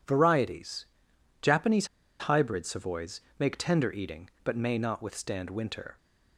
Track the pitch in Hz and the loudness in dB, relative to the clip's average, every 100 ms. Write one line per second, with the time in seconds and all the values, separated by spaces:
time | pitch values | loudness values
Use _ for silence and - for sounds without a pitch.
0 | - 139 165 156 98 80 - - - _ | 2 6 6 6 2 -4 -12 -14 -16 _
1 | _ _ _ _ - 156 226 214 - _ | _ _ _ _ 2 4 4 2 0 _
2 | _ _ - 147 123 95 - - 92 85 | _ _ 2 2 2 -2 -6 -8 -6 -6
3 | 85 - _ _ 139 - - 170 120 101 | -6 -12 _ _ -2 -2 0 2 2 -2
4 | 92 80 98 _ - 117 120 117 113 104 | -8 -10 -16 _ -4 -2 -2 0 -2 -4
5 | 107 - - 98 90 98 110 - - - | -8 -8 -6 -4 -4 -6 -6 -6 -10 -16
6 | _ _ _ | _ _ _